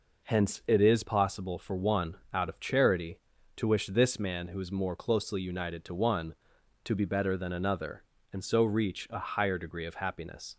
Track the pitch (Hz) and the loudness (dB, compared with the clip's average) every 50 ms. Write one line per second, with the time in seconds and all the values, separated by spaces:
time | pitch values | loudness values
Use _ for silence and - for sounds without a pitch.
0 | _ _ _ _ _ - 120 110 101 - - - - - 117 98 101 107 117 113 | _ _ _ _ _ 2 4 4 4 4 0 -6 0 2 6 8 8 8 6 6
1 | - - 113 104 98 95 - - 92 92 90 82 - - 98 92 95 107 107 95 | 2 0 2 2 2 2 0 -6 -6 -6 -6 -8 -6 -6 -4 0 2 2 2 2
2 | 85 80 85 - - - - 95 90 - - _ - - - 131 135 113 95 85 | 0 -2 -6 -12 -14 -6 -2 -2 -2 -2 -6 _ -6 -2 2 4 4 4 2 2
3 | 85 85 85 _ _ _ _ _ _ _ _ - - 110 110 101 - - 98 113 | -2 -8 -10 _ _ _ _ _ _ _ _ -4 2 2 2 2 0 0 4 4
4 | 127 123 - - 104 95 90 87 87 87 92 98 92 87 95 98 95 92 87 - | 4 4 2 -4 -4 -4 -4 -4 -6 -6 -6 -6 -4 -4 -2 -2 -2 -2 -4 -4
5 | - - 113 107 - - 107 95 92 92 87 90 87 85 82 82 - - 87 87 | 0 0 0 0 0 -2 -4 -4 -4 -4 -4 -4 -4 -6 -6 -8 -10 -8 -4 0
6 | 107 120 107 85 82 82 - _ _ _ _ _ _ _ _ _ _ - 113 95 | 2 2 2 0 -2 -6 -10 _ _ _ _ _ _ _ _ _ _ -2 0 0
7 | 101 90 101 98 98 95 95 90 90 90 90 87 92 98 98 85 80 73 - - | 0 0 0 0 0 0 -2 -2 -2 -4 -2 -2 0 0 0 -2 -4 -8 -10 -12
8 | _ _ _ _ _ _ - 95 90 - - 117 117 107 104 113 110 95 90 - | _ _ _ _ _ _ -8 -8 -4 0 4 4 4 4 4 2 0 0 -2 -6
9 | - - 113 98 - - - 110 104 98 92 87 87 82 - 85 82 85 - - | -12 -8 -8 -8 -6 -4 -2 0 0 0 0 -2 -4 -8 -8 -8 -8 -8 -8 -6
10 | 95 92 - - 80 - - - - - - | -6 -6 -6 -8 -12 -12 -12 -14 -16 -16 -16